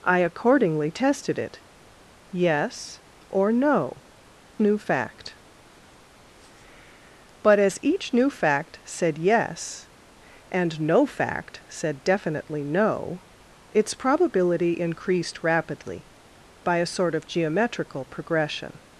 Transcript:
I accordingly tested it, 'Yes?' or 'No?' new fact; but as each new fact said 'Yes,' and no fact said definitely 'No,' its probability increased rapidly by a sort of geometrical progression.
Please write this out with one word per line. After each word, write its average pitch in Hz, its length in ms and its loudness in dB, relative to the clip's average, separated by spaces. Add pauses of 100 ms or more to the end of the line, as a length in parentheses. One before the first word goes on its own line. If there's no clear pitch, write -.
I 180 160 4
accordingly 175 680 2
tested 262 480 -2
it, - 220 -8 (720)
'Yes?' 175 680 -2 (260)
or 196 240 2
'No?' 240 500 2 (560)
new 208 180 4
fact; - 600 -4 (2000)
but 208 160 8
as 196 200 2
each 330 320 -2
new 254 160 4
fact 151 560 0
said 160 360 -2
'Yes,' 180 680 0 (600)
and 165 300 -2
no 170 260 4
fact - 640 -6
said 147 360 -6
definitely 156 600 -2
'No,' 175 580 -2 (480)
its 214 240 0
probability 185 840 2
increased 170 640 -2
rapidly 160 640 -2 (560)
by 175 140 2
a 170 80 2
sort 170 280 -2
of 156 140 -4
geometrical 170 760 -2
progression. - 760 -4 (200)